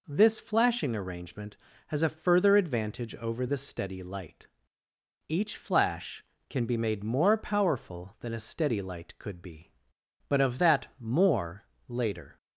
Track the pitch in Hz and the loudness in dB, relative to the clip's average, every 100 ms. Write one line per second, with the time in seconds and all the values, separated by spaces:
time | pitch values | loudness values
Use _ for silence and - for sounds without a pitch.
0 | - 147 220 226 - 214 240 233 135 110 | -6 4 4 4 -2 2 2 2 -2 -2
1 | 92 87 90 - 104 - _ - _ 147 | -4 -6 -8 -8 -10 -12 _ -20 _ 0
2 | 156 - - 175 202 202 175 120 107 - | 0 0 4 4 6 4 4 0 -2 -4
3 | 117 - 113 113 123 139 - - 98 92 | -8 -4 -4 -2 -2 -2 -4 -4 -4 -4
4 | 90 95 87 _ - _ _ _ _ _ | -6 -8 -8 _ -20 _ _ _ _ _
5 | _ _ _ 165 214 - - 175 98 85 | _ _ _ -2 -2 -6 0 2 2 -2
6 | - - _ _ _ 131 117 117 113 107 | -10 -14 _ _ _ -2 0 2 2 0
7 | 107 123 185 214 - 208 190 135 - 87 | 0 2 2 2 0 0 2 0 -4 -10
8 | 95 _ 120 113 - - 147 107 95 87 | -12 _ -6 -4 -6 -2 0 0 -2 -8
9 | 85 - 110 87 87 80 - _ _ _ | -10 -10 -8 -8 -12 -14 -20 _ _ _
10 | _ _ _ 139 135 127 175 147 - _ | _ _ _ 2 2 4 4 2 -2 _
11 | 113 135 190 113 85 95 _ _ - 120 | -2 2 4 4 -2 -8 _ _ -8 -2
12 | 117 90 69 - _ | -2 -2 -10 -20 _